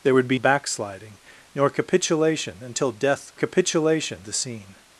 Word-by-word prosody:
There 130 - +4
would 130 -1 +4
be 130 -1 +1
backsliding 110 -7 -1 0.3
nor 140 0 +3
capitulation 160 -6 0
until 125 +2 -2
death 135 +6 -2
capitulation 160 - 0
the 105 - -14
scene. 100 -4 -4
135 Hz, 130 wpm, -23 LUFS, 110-155 Hz, 0.3 s, There